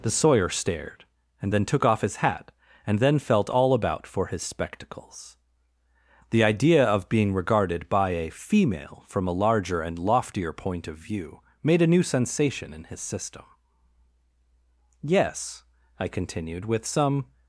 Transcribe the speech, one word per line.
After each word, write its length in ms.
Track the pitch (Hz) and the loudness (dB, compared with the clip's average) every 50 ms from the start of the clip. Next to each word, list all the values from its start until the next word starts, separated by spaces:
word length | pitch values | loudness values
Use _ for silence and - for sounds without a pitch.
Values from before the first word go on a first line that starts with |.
The 100 | - 117 | -2 -2
Sawyer 380 | - - - 156 139 110 90 82 | 0 2 4 4 6 4 2 0
stared, 560 | - - - 104 85 78 73 - - _ - _ _ _ _ _ _ _ | -2 -4 -4 -4 -4 -4 -8 -12 -16 _ -20 _ _ _ _ _ _ _
and 120 | - 101 | -4 0
then 140 | 104 104 104 | 0 0 2
took 180 | - - 135 - | 0 0 2 4
off 180 | 120 110 - | 2 2 2
his 140 | - 104 - | 0 -4 -2
hat, 360 | - - 135 90 - - - _ _ _ _ - _ _ | 0 -2 -2 -2 -2 -12 -20 _ _ _ _ -20 _ _
and 140 | 107 104 101 | -2 0 2
then 180 | 123 139 151 147 | 2 2 2 2
felt 320 | - - 117 104 98 - | 2 2 2 2 2 2
all 240 | - 127 131 131 131 | 2 2 4 4 2
about 320 | 113 98 85 78 - - | 2 2 -2 -4 -4 -8
for 220 | - - 101 90 - | -8 -4 -4 -4 -4
his 140 | - 85 | -4 -8
spectacles. 920 | - - - - 87 - - _ - _ - - - _ - - - - - _ _ _ _ _ _ _ _ _ _ _ _ _ _ _ _ _ _ _ | -8 -10 -6 -6 -6 -8 -6 _ -18 _ -16 -18 -18 _ -20 -20 -20 -20 -20 _ _ _ _ _ _ _ _ _ _ _ _ _ _ _ _ _ _ _
The 140 | - 113 110 | 2 4 4
idea 400 | 107 107 101 131 160 170 147 127 | 4 4 4 4 6 6 6 6
of 260 | 107 104 101 90 _ | 4 2 0 0 _
being 240 | 135 113 107 101 95 | 2 2 2 2 0
regarded 560 | 95 85 - 113 107 101 87 85 85 85 _ | -2 0 2 2 2 2 0 -2 -6 -4 _
by 200 | 107 98 98 92 | 0 0 2 0
a 200 | 90 85 80 80 | -2 -4 -6 -8
"female" 760 | - - - - 214 214 196 131 90 73 71 - - - _ _ | -10 -14 -4 2 2 4 4 2 0 -4 -8 -16 -20 -20 _ _
from 200 | - 101 92 90 | -4 -2 -2 -2
a 100 | 87 90 | 0 0
larger 440 | 104 110 113 110 90 87 92 85 | 2 2 2 2 0 -2 -4 -4
and 160 | 80 85 85 85 | -4 -4 -6 -4
loftier 540 | 87 104 131 127 117 - - 104 87 80 | 0 2 2 2 0 -2 -6 -6 -6 -6
point 360 | - - - 95 90 85 - 85 | -8 -8 -8 -6 -6 -6 -8 -12
of 80 | 78 | -14
view, 440 | 78 80 - 107 101 82 73 - - _ _ _ _ | -14 -10 -8 -8 -8 -8 -10 -16 -20 _ _ _ _
made 200 | - 147 170 170 | 0 2 4 4
a 60 | 170 165 | 4 4
new 140 | 170 185 | 4 4
sensation 680 | 170 - - 131 120 - - - 151 139 - - - - | 4 2 0 0 0 -2 0 0 0 0 0 -6 -12 -14
in 140 | 76 78 80 | -14 -16 -14
his 160 | - 92 - | -14 -14 -14
system. 420 | - - - 95 - - - - - _ _ _ _ _ _ _ _ _ _ _ _ _ _ _ _ _ _ _ _ _ _ _ _ _ _ _ _ _ _ _ | -10 -8 -8 -8 -8 -12 -16 -18 -20 _ _ _ _ _ _ _ _ _ _ _ _ _ _ _ _ _ _ _ _ _ _ _ _ _ _ _ _ _ _ _
"Yes," 600 | - 147 175 196 131 78 - - - - - - _ _ _ _ _ _ _ _ | -4 0 2 2 2 0 -4 -10 -12 -12 -14 -16 _ _ _ _ _ _ _ _
I 100 | 95 87 | -8 -4
continued, 560 | - 95 90 - - 90 82 80 82 90 104 | -4 -4 -6 -4 -6 -8 -6 -6 -8 -8 -4
with 220 | 110 113 110 - | -2 -4 -2 -2
some 400 | - - 156 147 139 139 143 131 _ _ _ _ | -2 -2 0 2 2 0 -2 -4 _ _ _ _